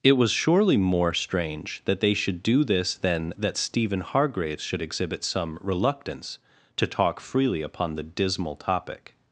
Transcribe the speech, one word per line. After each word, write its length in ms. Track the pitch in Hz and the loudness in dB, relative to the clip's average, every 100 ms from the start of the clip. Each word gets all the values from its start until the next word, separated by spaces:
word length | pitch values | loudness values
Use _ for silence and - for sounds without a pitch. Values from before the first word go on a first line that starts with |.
It 100 | 135 | 6
was 180 | 135 117 | 6 4
surely 460 | - - 175 208 123 | 2 2 4 4 4
more 360 | 92 90 87 | 4 4 2
strange 720 | 82 - 90 82 76 - - | 0 -2 -2 -2 -6 -10 -6
that 140 | - 98 | -4 2
they 160 | 104 | 2
should 260 | 104 - 87 | 2 -2 -2
do 220 | 113 127 | 2 2
this 320 | 143 92 90 | 2 0 0
than 380 | - 92 85 82 90 | -2 -2 0 -2 -4
that 220 | 101 - | -4 -4
Stephen 460 | - - 110 95 | -4 -2 0 -2
Hargraves 600 | 85 135 147 104 78 76 | -2 0 0 -2 -4 -4
should 200 | - - | -6 -6
exhibit 420 | 82 - 87 85 | -6 -4 -4 -4
some 340 | - 95 82 78 | -4 -4 -4 -6
reluctance 800 | 98 92 117 139 - 69 - - _ _ _ - | -4 0 0 -2 -10 -10 -12 -16 _ _ _ -4
to 100 | - | -2
talk 340 | - 92 - | 2 0 0
freely 420 | - 135 135 85 | -2 0 2 0
upon 340 | 76 - 85 78 | -4 -4 -4 -2
the 80 | |
dismal 500 | 80 82 95 95 80 | -6 -2 -2 0 -4
topic. 640 | 73 - 92 - - - _ _ | -4 -2 -2 -2 -14 -16 _ _